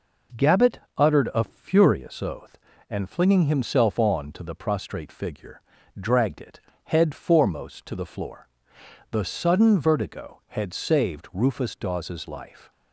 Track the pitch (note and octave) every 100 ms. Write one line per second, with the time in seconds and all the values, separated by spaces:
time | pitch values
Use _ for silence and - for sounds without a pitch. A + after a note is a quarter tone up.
0 | _ _ _ A#2 C#3 G3 B3 - _ -
1 | D3+ D3 A#2+ A#2 A#2 _ - F#3+ F3 E2
2 | B1+ - F#2 C#2+ - _ _ _ _ G#2
3 | F#2+ - F#3 G3 D3 D3 A#2+ C3+ A2+ -
4 | A2 E2+ D2 - E2+ E2 - G2+ - F2+
5 | D2+ - F#2+ C#2+ A#1+ - _ _ _ -
6 | G2 B2 G#2+ - - - _ _ - D#3+
7 | E3 - - E3 A#2+ D2+ - - - F#2
8 | F2+ - D2+ A1+ - _ _ - - -
9 | _ A2 G2 - E3+ F#3 A3+ G3+ D#3 D3+
10 | G#2 - - - _ - G2+ - - D#3
11 | G#2+ D2+ - F2+ B2+ - B2 - G2 F2+
12 | E2+ F2 - D2 - - - _ _